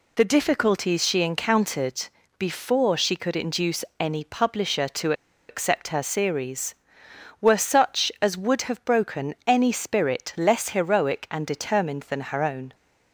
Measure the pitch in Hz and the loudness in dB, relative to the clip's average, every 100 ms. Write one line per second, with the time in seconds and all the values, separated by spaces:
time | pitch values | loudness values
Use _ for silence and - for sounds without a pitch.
0 | _ - 214 285 294 285 214 196 185 170 | _ 0 4 4 4 2 2 2 0 0
1 | - 185 170 165 - 220 202 - 131 - | 0 0 0 -2 2 2 2 -2 -4 -4
2 | - _ _ _ 185 - - 254 240 165 | -10 _ _ _ -6 -6 -2 2 2 0
3 | - 180 175 165 165 165 175 165 - _ | -2 -2 -4 -4 -4 -2 -2 -2 -8 _
4 | 160 156 151 - 226 208 190 - 135 - | -4 -4 -8 -2 -2 0 -4 -2 -2 -2
5 | 160 151 _ _ - - - - - 151 | -2 -2 _ _ -16 -6 -2 -2 0 -4
6 | 139 - 196 151 131 131 - - _ _ | -2 -2 -2 -2 -6 -8 -10 -12 _ _
7 | - - - _ 220 214 - 269 - - | -20 -20 -20 _ 4 4 4 4 4 0
8 | - - 208 180 202 262 - 233 - 233 | -4 0 -2 0 -2 -2 -2 -6 0 0
9 | 208 - 139 - - 247 247 - - 214 | 0 -4 -6 -4 2 4 2 0 -2 0
10 | 147 127 - - 170 233 - 202 170 202 | 0 -2 -6 0 2 2 0 -2 2 2
11 | 139 - - 156 151 147 - 214 165 143 | 2 -2 -6 -6 -4 -6 0 0 0 -6
12 | - 139 131 139 151 131 131 _ _ _ | -6 -8 -4 -2 -2 -2 -12 _ _ _
13 | _ | _